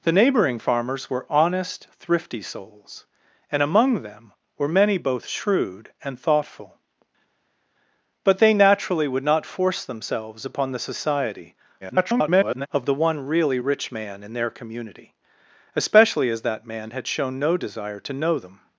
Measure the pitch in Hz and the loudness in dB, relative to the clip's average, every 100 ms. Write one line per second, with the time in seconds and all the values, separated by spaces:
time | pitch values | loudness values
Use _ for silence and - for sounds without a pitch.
0 | - 175 254 262 156 120 - 120 120 131 | 4 4 4 4 2 0 0 0 0 -6
1 | - 123 - 151 165 185 180 - - _ | -4 -6 0 2 4 0 -6 -12 -18 _
2 | - 170 - 113 95 110 98 104 - - | -2 -2 0 -10 -8 -12 -14 -20 -20 -20
3 | _ _ _ _ _ 147 147 185 269 202 | _ _ _ _ _ -2 2 4 4 0
4 | 107 107 113 _ _ _ 143 180 208 190 | -4 -14 -20 _ _ _ 2 4 4 2
5 | 131 127 - - - 190 107 95 110 _ | 0 -2 -4 -6 0 0 0 -4 -18 _
6 | 139 127 - 151 143 - 95 _ _ _ | -10 -4 2 2 0 -14 -20 _ _ _
7 | _ _ _ _ _ _ _ _ _ _ | _ _ _ _ _ _ _ _ _ _
8 | _ _ - 190 220 208 196 202 - 170 | _ _ 0 4 4 8 6 6 2 -2
9 | 147 131 139 156 - - 185 180 - 113 | 0 0 2 0 -2 -2 -2 -2 -8 -10
10 | - 120 110 110 131 143 131 127 - 120 | -4 -6 -6 -10 -8 -4 -2 -4 -6 -4
11 | 151 143 123 95 85 _ _ _ 95 143 | -2 -2 -2 -6 -16 _ _ _ -2 -2
12 | - 247 156 185 196 131 139 143 123 139 | 0 0 4 4 2 -4 -2 -2 0 0
13 | 165 156 135 165 151 127 127 139 - 117 | 0 -2 -2 0 2 0 0 -2 -4 -8
14 | 107 101 104 117 117 - 113 117 113 - | -8 -10 -10 -4 -4 -6 -10 -8 -10 -14
15 | 113 _ _ _ _ _ _ - - 214 | -20 _ _ _ _ _ _ -4 4 6
16 | 220 156 127 113 117 110 117 113 110 123 | 6 2 0 0 -2 -4 -8 -10 -8 -8
17 | 127 - 131 131 147 175 117 110 104 104 | -6 -4 -4 -2 0 0 -4 -6 -8 -8
18 | - 135 160 151 92 95 _ | -8 -4 -2 -2 -4 -20 _